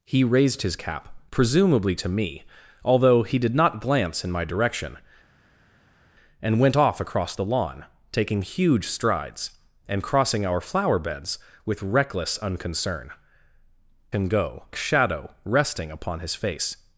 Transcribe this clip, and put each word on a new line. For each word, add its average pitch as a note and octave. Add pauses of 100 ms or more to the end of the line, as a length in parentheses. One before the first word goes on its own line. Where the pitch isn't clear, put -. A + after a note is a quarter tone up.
He C3
raised B2+
his F#2
cap - (160)
presumably B2+
to -
me, F2+ (400)
although B2
he C3
did A#2+
not D#3+
glance A2+
in F#2
my F2
direction, F2 (1400)
and A2
went C3
off C#3
across F2+
the G2+
lawn, F#2+ (280)
taking G#2
huge C#3+
strides, D#2 (320)
and G2
crossing A#2+
our F2+
flower F#3
beds D#2 (280)
with G#2
reckless G2
unconcern. F2 (1000)
Him G2
go F2
shadow G2 (100)
resting G2+
upon E2
his E2+
face. - (200)